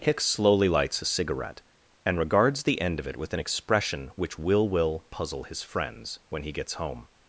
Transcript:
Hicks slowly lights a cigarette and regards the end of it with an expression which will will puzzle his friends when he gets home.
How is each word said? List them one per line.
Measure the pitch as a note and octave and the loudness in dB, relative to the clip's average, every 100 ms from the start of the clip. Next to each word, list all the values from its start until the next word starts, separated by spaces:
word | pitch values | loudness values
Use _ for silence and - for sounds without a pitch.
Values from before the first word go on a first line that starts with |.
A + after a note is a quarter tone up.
Hicks | - D3+ | 0 0
slowly | - - G#2 G2+ G2 | -2 4 6 6 6
lights | D#2 C#2 - | 4 2 -2
a | |
cigarette | - - E2 C2 B1 - _ _ _ _ | -4 -2 -2 -4 -6 -12 _ _ _ _
and | F#2+ F2 | -2 0
regards | D#2+ G2+ B2 C#3 | 4 4 4 2
the | - C3+ | -2 0
end | F2 D#2 | -2 -2
of | |
it | C2+ - | -6 -8
with | D#2 | -6
an | E2+ | -4
expression | - - - G#2+ - D2 C2+ | -4 -6 2 2 2 -6 -10
which | - F2 - | -6 -6 -2
will | D#2+ G#2 G#2+ | 2 4 4
will | F2+ D#2+ D#2 _ | 2 2 0 _
puzzle | - D#2+ C#2 | -8 -6 -6
his | C#2+ D#2+ | -8 -12
friends | - - D#2 A1+ - - _ | -6 -6 -6 -8 -14 -14 _
when | D2+ | -8
he | D2 | -6
gets | D2 - | -6 -8
home. | - D#2+ B1 A#1 _ | -6 -6 -8 -14 _